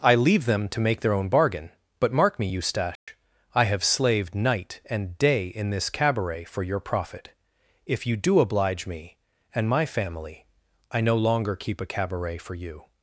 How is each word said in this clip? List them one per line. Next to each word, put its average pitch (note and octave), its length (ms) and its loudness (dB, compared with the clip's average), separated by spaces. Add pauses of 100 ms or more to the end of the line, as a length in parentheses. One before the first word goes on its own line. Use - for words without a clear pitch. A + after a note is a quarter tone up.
I B2 120 8
leave C#3+ 300 4
them G#2 240 2
to - 100 -6
make A2+ 220 0
their G#2+ 120 2
own F#2+ 160 0
bargain; F#2+ 420 2 (280)
but A#2 120 2
mark E3 280 2
me, G#2 80 0
Eustache, F#2 720 -6 (360)
I A#2+ 120 4
have G2+ 180 0
slaved A2 520 0
night G#2+ 500 -2
and G2 340 -6
day C3+ 280 2
in G#2 240 -4
this G2 180 -2
cabaret F#2 560 -2
for - 180 -6
your F#2+ 160 -4
profit; - 520 -6 (540)
if - 220 -4
you A#2 80 0
do F3 240 4
oblige F#2+ 480 0
me E2+ 300 -10 (360)
and A2 160 -2
my D3 160 2
family, E2 600 -6 (440)
I A#2+ 100 0
no A2+ 160 4
longer A2+ 380 2
keep - 260 -6
a F#2 60 -6
cabaret F2 500 -4
for - 180 -10
you." E2+ 300 -10 (180)